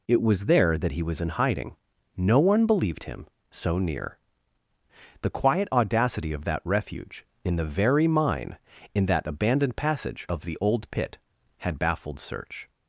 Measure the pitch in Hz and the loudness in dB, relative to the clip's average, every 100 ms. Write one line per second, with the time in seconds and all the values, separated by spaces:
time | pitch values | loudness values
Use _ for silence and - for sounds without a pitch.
0 | - 123 110 98 101 165 87 78 87 76 | 2 2 4 2 4 4 4 2 0 -2
1 | 82 80 85 82 131 95 - - _ _ | -2 -2 -4 -2 -2 -2 -6 -12 _ _
2 | _ - 92 123 180 214 226 208 101 80 | _ -2 4 4 4 4 4 2 0 -4
3 | - 53 - _ _ - 90 87 90 65 | -10 -12 -14 _ _ -4 -2 0 0 -2
4 | 50 - _ _ _ _ _ _ _ - | -6 -12 _ _ _ _ _ _ _ -20
5 | - - 101 - 135 160 202 127 107 113 | -20 -6 -4 2 2 2 0 0 2 2
6 | 120 - 78 73 76 78 85 101 - - | 2 -2 -4 -4 -4 -4 0 -2 -2 -12
7 | - - _ _ 92 85 78 78 107 143 | -12 -18 _ _ -2 -2 -2 2 2 4
8 | 165 156 147 73 - - _ - - 101 | 4 2 0 -2 -6 -14 _ -20 -4 0
9 | 92 85 - 73 107 135 135 - 151 147 | 2 2 0 -2 2 2 0 0 -2 -2
10 | - 53 - 82 82 80 104 117 - - | -6 -8 -6 -6 -4 -2 0 0 -2 -6
11 | - - _ _ _ _ 90 76 82 82 | -6 -8 _ _ _ _ -4 0 -2 -2
12 | 76 65 - 50 - - - _ | -6 -10 -8 -10 -10 -16 -18 _